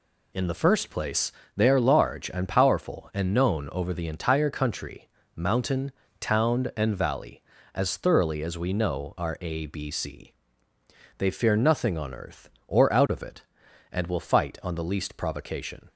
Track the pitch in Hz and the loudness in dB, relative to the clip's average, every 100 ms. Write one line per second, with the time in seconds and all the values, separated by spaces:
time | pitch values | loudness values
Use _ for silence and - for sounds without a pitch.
0 | _ _ _ 95 90 82 165 208 - - | _ _ _ -2 -2 2 2 2 -2 -4
1 | 73 69 - - - - 117 135 120 147 | -4 -4 -6 -10 -12 2 4 6 6 4
2 | 67 73 - 90 92 123 135 90 - - | 4 -2 -6 -4 0 4 4 4 -2 -12
3 | - 101 92 107 131 80 71 90 87 87 | -6 -2 0 2 2 0 -2 -2 -2 -2
4 | 82 78 - 139 151 - 131 - 76 57 | -4 -2 2 2 2 0 -2 -2 -10 -12
5 | _ _ _ - 85 117 117 135 139 _ | _ _ _ -4 0 0 0 -2 -4 _
6 | _ _ - 110 113 123 127 - 110 95 | _ _ 0 2 2 0 -2 0 0 0
7 | 82 67 55 - _ _ _ - 95 - | -2 -2 -10 -18 _ _ _ -4 -4 -2
8 | 180 151 82 76 80 82 90 101 104 69 | 2 4 2 0 -4 -4 -2 0 0 -2
9 | 71 - 85 80 87 80 76 76 76 - | -6 -6 -6 -4 -6 -6 -6 -6 -6 -6
10 | 73 - - _ _ _ _ _ _ _ | -8 -12 -20 _ _ _ _ _ _ _
11 | - _ 98 - 113 107 139 156 110 82 | -20 _ -2 2 2 4 4 2 0 -2
12 | 71 58 50 - - _ _ 107 135 113 | -4 -8 -14 -18 -20 _ _ 2 4 4
13 | 139 82 - - _ _ _ - _ 90 | 2 0 -6 -12 _ _ _ -20 _ -6
14 | 87 87 - 120 73 - 92 85 85 98 | -2 -4 2 2 2 -6 -6 -4 -2 -4
15 | - - 82 76 - 76 - - - | -6 -6 -6 -6 -8 -8 -8 -12 -18